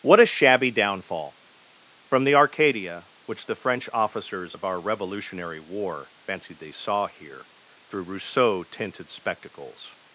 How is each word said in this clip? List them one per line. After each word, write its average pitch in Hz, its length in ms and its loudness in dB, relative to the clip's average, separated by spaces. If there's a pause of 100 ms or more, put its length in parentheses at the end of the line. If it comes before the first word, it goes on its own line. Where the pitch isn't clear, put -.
What 202 160 10
a 240 60 12
shabby 127 460 4
downfall 95 680 -4 (720)
from 131 140 2
the 139 100 2
Arcadia 120 720 2 (220)
which - 180 -10
the - 80 -4
French 123 400 -4
officers 104 600 -4
of - 100 -12
our 92 160 -4
Revolutionary 92 800 -8
War 80 540 -10 (140)
fancied 92 340 -10
they 78 120 -14
saw 101 360 -4
here 71 400 -20 (400)
through 98 140 -8
Rousseau 95 600 -2
tinted 92 460 -12
spectacles! - 840 -12 (180)